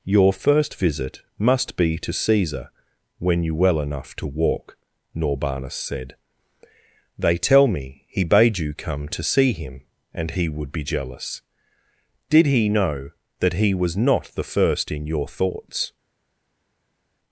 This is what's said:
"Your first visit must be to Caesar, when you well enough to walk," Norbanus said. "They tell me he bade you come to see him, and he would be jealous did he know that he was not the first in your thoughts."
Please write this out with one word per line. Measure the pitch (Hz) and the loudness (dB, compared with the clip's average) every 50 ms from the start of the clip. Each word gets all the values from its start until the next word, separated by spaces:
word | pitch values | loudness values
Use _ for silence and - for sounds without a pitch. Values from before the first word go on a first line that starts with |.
| _ | _
"Your | 95 98 101 95 98 95 | 2 4 6 6 4 2
first | - - 151 143 151 147 - - | 2 0 2 2 2 0 -2 -4
visit | - 98 82 73 71 65 64 - - _ _ _ | 0 0 0 0 -2 -6 -8 -8 -14 _ _ _
must | - 104 120 131 - - - - | 0 2 2 2 2 -2 -6 0
be | - 87 82 82 80 | 0 0 0 0 -2
to | - - - | -4 -6 -6
Caesar, | - - - 110 107 95 78 73 65 64 - _ _ _ _ _ _ _ _ _ _ | -4 0 2 2 2 2 -2 -4 -8 -10 -12 _ _ _ _ _ _ _ _ _ _
when | 85 90 87 85 85 | 0 0 2 2 0
you | 80 80 | 0 2
well | 80 92 92 82 78 | 2 2 2 4 2
enough | 73 71 73 67 67 - - | -2 -4 -4 -6 -8 -10 -10
to | - 78 | -8 -8
walk," | 73 69 76 82 78 62 - _ - - _ _ _ _ _ _ _ _ | -6 -2 0 0 0 0 -2 _ -16 -20 _ _ _ _ _ _ _ _
Norbanus | 87 80 73 71 67 73 69 67 67 65 65 - | -4 -2 -2 -2 -2 -2 -4 -4 -4 -8 -8 -10
said. | - - - - 67 65 65 - _ _ _ _ _ _ _ _ _ - _ _ _ _ _ _ _ _ _ _ - | -12 -8 -8 -8 -8 -8 -10 -16 _ _ _ _ _ _ _ _ _ -20 _ _ _ _ _ _ _ _ _ _ -2
"They | 82 85 87 | 0 0 0
tell | 87 - - 135 139 139 | 0 2 4 6 6 6
me | 127 92 73 67 65 65 _ _ | 4 0 -2 -6 -8 -14 _ _
he | _ - 95 92 | _ -4 -2 0
bade | 82 104 104 117 120 104 | 4 6 6 6 4 2
you | 87 80 76 73 | -2 -4 -4 -6
come | - - 82 76 73 73 71 | -6 -6 -6 -6 -6 -6 -8
to | - - | -8 -6
see | - - - 139 135 131 101 | -6 0 2 2 2 2 0
him, | 78 80 65 65 65 _ _ _ _ _ _ | -4 -8 -10 -12 -14 _ _ _ _ _ _
and | - 87 82 78 | -8 -6 -6 -4
he | - 95 87 80 | -2 -2 -2 -2
would | 73 76 73 69 | -2 -6 -8 -6
be | - 78 73 | -6 -6 -4
jealous | - 78 71 67 64 62 - - - - - _ _ _ _ _ _ _ _ _ _ _ _ _ _ _ _ _ _ | -4 -4 -4 -4 -6 -10 -12 -12 -12 -12 -14 _ _ _ _ _ _ _ _ _ _ _ _ _ _ _ _ _ _
did | 151 160 165 | 4 6 6
he | 147 139 123 107 104 | 6 2 2 2 2
know | 104 107 98 82 73 69 67 73 _ _ _ _ _ _ | 2 2 2 0 -2 -4 -8 -12 _ _ _ _ _ _
that | 92 90 80 | -2 0 0
he | 87 110 104 95 | 2 0 2 2
was | 90 90 87 82 | 0 0 0 0
not | 98 117 139 123 85 - - _ | 0 2 2 2 0 -2 -6 _
the | - 78 | -8 -8
first | - - 101 95 85 76 - - - | -2 0 2 2 2 2 -2 -4 -6
in | 78 73 73 | -6 -6 -4
your | 76 78 76 71 | -4 -4 -4 -4
thoughts." | - - - 95 92 - - - _ - - - - _ _ _ _ _ _ _ _ _ _ _ _ _ _ _ _ _ _ _ _ _ _ _ _ _ _ _ _ | -6 -2 -2 -2 -2 -2 -6 -14 _ -6 -6 -6 -6 _ _ _ _ _ _ _ _ _ _ _ _ _ _ _ _ _ _ _ _ _ _ _ _ _ _ _ _